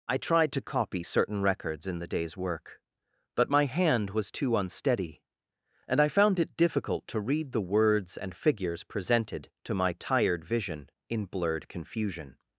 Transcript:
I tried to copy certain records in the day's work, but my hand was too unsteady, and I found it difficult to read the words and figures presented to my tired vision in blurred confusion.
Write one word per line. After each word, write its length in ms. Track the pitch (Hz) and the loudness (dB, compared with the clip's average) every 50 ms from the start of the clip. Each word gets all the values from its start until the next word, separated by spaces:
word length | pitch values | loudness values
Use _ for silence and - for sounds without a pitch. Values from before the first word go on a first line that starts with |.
| _ | _
I 100 | - 123 | -4 -4
tried 340 | 127 - - 165 165 160 143 - | -4 0 2 2 2 2 2 0
to 80 | 139 | -6
copy 420 | - - - 131 110 _ - 90 | -6 -2 -2 -2 -2 _ -2 -6
certain 400 | 85 - - 120 101 - 107 101 | -4 0 2 0 2 2 0 0
records 440 | 98 98 95 - - 85 78 78 85 | 2 2 0 0 -2 -6 -6 -4 -4
in 120 | 95 90 | -4 -4
the 100 | 85 85 | -4 -4
day's 300 | 80 101 87 82 80 - | -4 -2 -2 -2 -4 -4
work, 440 | 92 92 90 85 78 _ - - _ _ _ _ _ _ _ _ _ _ _ _ | -4 -4 -4 -4 -6 _ -16 -20 _ _ _ _ _ _ _ _ _ _ _ _
but 140 | - 120 - | 0 2 4
my 160 | 147 143 147 | 4 2 2
hand 460 | 131 123 165 185 165 131 113 104 95 | 2 0 0 2 2 2 2 0 0
was 200 | 95 110 104 - | -2 -4 -4 -4
too 240 | - - 147 127 113 | -6 -4 0 0 2
unsteady, 680 | 104 95 90 - - - 143 123 104 90 80 78 _ _ _ _ _ _ _ _ _ _ _ _ _ _ | 2 0 -2 -6 -2 0 0 0 0 -2 -6 -8 _ _ _ _ _ _ _ _ _ _ _ _ _ _
and 120 | - 127 139 | -2 2 2
I 80 | 147 | 2
found 320 | 151 - 196 208 214 190 175 | 4 4 4 4 4 4 2
it 160 | 160 - _ | 0 -2 _
difficult 500 | - 170 165 - 143 - - 92 85 _ | 2 2 2 2 -2 0 0 -4 -4 _
to 120 | - - 110 | -4 -4 -2
read 320 | 101 113 143 156 156 135 | 0 0 -2 -2 -2 -2
the 100 | 120 113 | -2 -2
words 540 | 98 85 98 107 110 107 107 104 92 85 - | 0 2 4 4 6 6 4 2 0 -4 -8
and 180 | - 98 95 90 | -6 -6 -8 -8
figures 500 | - - 156 123 95 95 85 85 85 - | 0 2 0 2 2 -2 -2 -2 -4 -8
presented 680 | _ - 107 92 - 120 117 113 - 92 78 73 - _ _ _ | _ -6 -4 2 2 2 2 2 -2 -6 -8 -8 -10 _ _ _
to 80 | - 110 | -4 0
my 200 | 95 92 92 87 | 2 2 0 0
tired 520 | _ - - 131 127 110 95 90 85 82 | _ -4 0 2 2 4 2 2 0 -2
vision 440 | 85 113 117 101 - 80 76 73 _ _ _ _ _ | -2 -2 -2 -2 -4 -8 -8 -10 _ _ _ _ _
in 160 | 117 110 101 | -4 -4 -4
blurred 420 | 90 - 95 85 82 80 80 - | -4 -2 -2 0 0 0 -2 -4
confusion. 720 | _ - 90 80 - - 110 110 101 82 82 73 67 69 _ _ _ _ | _ -10 -10 -8 -6 -4 -2 -2 -2 -4 -6 -10 -12 -14 _ _ _ _